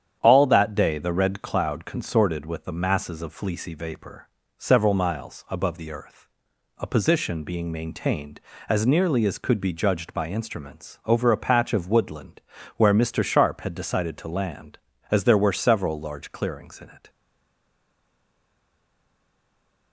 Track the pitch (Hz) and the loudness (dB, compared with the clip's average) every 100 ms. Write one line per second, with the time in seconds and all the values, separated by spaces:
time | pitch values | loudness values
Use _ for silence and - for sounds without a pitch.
0 | _ _ 117 131 139 110 104 104 90 76 | _ _ 6 8 6 4 4 2 0 0
1 | 87 87 95 98 - 95 80 73 - 87 | -2 0 0 -2 -4 -2 -2 -4 -8 -10
2 | - 113 101 80 78 82 - 82 92 95 | 0 2 2 0 -6 -8 -6 -4 0 0
3 | - 82 82 - 98 82 - 78 82 78 | -2 -8 -10 -6 -6 -6 -8 -8 -8 -10
4 | - - - _ _ _ - 123 104 98 | -14 -18 -20 _ _ _ 2 4 4 2
5 | 90 76 65 - - 90 92 82 80 76 | 0 -2 -8 -18 -10 -4 -2 -4 -10 -10
6 | - _ _ _ _ _ _ _ - 117 | -14 _ _ _ _ _ _ _ -2 0
7 | 104 165 - 82 78 87 85 82 80 - | 2 0 -2 -6 -4 -6 -4 -6 -8 -4
8 | 143 87 73 73 - - - 107 113 160 | -4 -4 -8 -16 -20 -20 -2 2 4 2
9 | 185 127 107 - - 110 92 82 101 85 | 2 2 2 0 -2 0 0 0 0 0
10 | 85 - 80 101 110 85 69 73 - - | -4 -6 -4 -4 -6 -10 -12 -16 -20 -12
11 | - 117 123 110 - 120 117 104 87 113 | 0 2 4 0 2 0 2 -2 2 0
12 | 98 76 71 - _ - - - 107 101 | 0 -12 -14 -20 _ -20 -20 4 6 6
13 | 120 - 101 - 95 - 95 85 87 - | 2 0 2 4 2 0 -8 -6 -4 -2
14 | 85 78 82 90 95 - 76 - _ _ | -2 -6 -6 -4 -4 -8 -16 -20 _ _
15 | _ 107 98 107 104 - - 110 90 78 | _ 2 4 4 4 2 2 2 0 -4
16 | 76 73 - - 95 71 - - - - | -6 -10 -12 -6 -6 -6 -14 -18 -20 -20
17 | - _ _ _ _ _ _ _ _ _ | -20 _ _ _ _ _ _ _ _ _
18 | _ _ _ _ _ _ _ _ _ _ | _ _ _ _ _ _ _ _ _ _
19 | _ _ _ _ _ _ _ _ _ | _ _ _ _ _ _ _ _ _